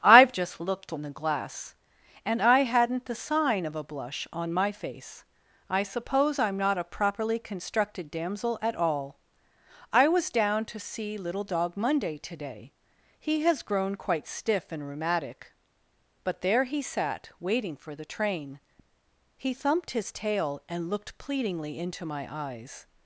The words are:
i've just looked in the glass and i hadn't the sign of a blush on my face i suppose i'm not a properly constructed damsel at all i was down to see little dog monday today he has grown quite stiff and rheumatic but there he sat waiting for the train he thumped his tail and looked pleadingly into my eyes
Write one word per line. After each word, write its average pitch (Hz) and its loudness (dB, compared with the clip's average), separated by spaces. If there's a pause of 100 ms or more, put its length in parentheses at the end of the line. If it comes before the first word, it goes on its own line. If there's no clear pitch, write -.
i've 247 12
just - -4
looked 185 -4
in 147 -4
the 147 -6
glass 135 -4 (500)
and 220 0
i 247 6
hadn't 240 2
the 233 -6
sign 262 0
of 151 -6
a 156 -4
blush 139 -8
on 170 -4
my 190 0
face - -10 (440)
i 190 0
suppose 269 0
i'm 202 0
not 196 2
a 175 -2
properly 220 0
constructed 202 -4
damsel 202 -2
at 226 0
all 143 -2 (760)
i 262 6
was 339 2
down 214 2
to 220 -12
see 214 -8
little 185 -4
dog 175 -2
monday 220 0
today 143 -10 (460)
he 311 0
has 320 4
grown 196 0
quite 165 -2
stiff - -2
and 147 -6
rheumatic 151 -4 (720)
but - -2
there 220 2
he 269 -2
sat 151 -4 (100)
waiting 196 -2
for 151 -12
the 151 -12
train 156 -4 (800)
he 262 -2
thumped 311 0
his 220 -4
tail 190 -2
and 170 -4
looked 208 -6
pleadingly 180 -4
into 175 -6
my 147 -6
eyes 131 -10 (180)